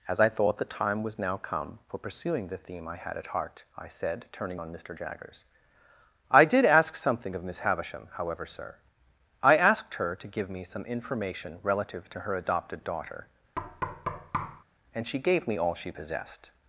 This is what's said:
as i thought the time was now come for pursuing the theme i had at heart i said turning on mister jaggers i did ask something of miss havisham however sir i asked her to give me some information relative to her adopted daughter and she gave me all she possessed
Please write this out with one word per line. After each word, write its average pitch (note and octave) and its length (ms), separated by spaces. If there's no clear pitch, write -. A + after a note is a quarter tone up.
as F#2 120
i G#2+ 100
thought G2 280
the - 80
time G#2+ 380
was A2 160
now F#2+ 180
come E2 480
for - 140
pursuing A2+ 480
the F#2 100
theme F2 300
i E2+ 80
had E2+ 220
at F2 100
heart - 380
i E2 100
said E2+ 440
turning F#2 280
on E2 140
mister E2+ 240
jaggers - 540
i C#3 140
did B3 220
ask D#3 300
something A2 380
of F2 80
miss F2+ 180
havisham E2 520
however E2+ 320
sir - 320
i D3 140
asked F#3 380
her F2+ 200
to - 140
give G2+ 220
me F#2 140
some G2 200
information G#2 760
relative G2 480
to F#2+ 100
her G2 140
adopted F2+ 500
daughter D#2 440
and A#2 100
she - 140
gave F3 300
me G#2+ 80
all E2+ 180
she - 160
possessed - 640